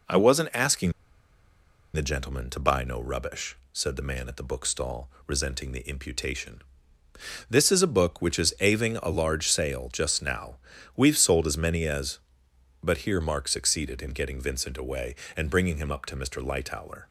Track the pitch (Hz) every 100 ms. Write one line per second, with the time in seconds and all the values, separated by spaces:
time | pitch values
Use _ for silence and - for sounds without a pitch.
0 | - 92 110 143 156 117 139 - 90 -
1 | _ _ _ _ _ _ _ _ _ 78
2 | 71 69 65 65 62 65 67 67 62 58
3 | 60 64 - - - - _ - 73 67
4 | 69 64 64 67 64 65 - - 64 60
5 | 64 - - 73 69 65 67 64 69 69
6 | 69 65 67 64 - - - - _ _
7 | _ - - - - 123 - 190 185 98
8 | 87 - 87 - 82 - 98 107 113 113
9 | - 82 80 80 - - 76 64 62 -
10 | 76 - 71 58 58 - - - - -
11 | 143 147 - 82 78 78 82 85 80 71
12 | 69 - _ _ _ _ _ _ 85 82
13 | - 95 80 73 - - - 85 69 60
14 | 67 69 67 67 65 65 - 65 64 65
15 | 62 65 - - 73 90 90 76 73 69
16 | - 71 65 - 64 67 62 53 - -
17 | -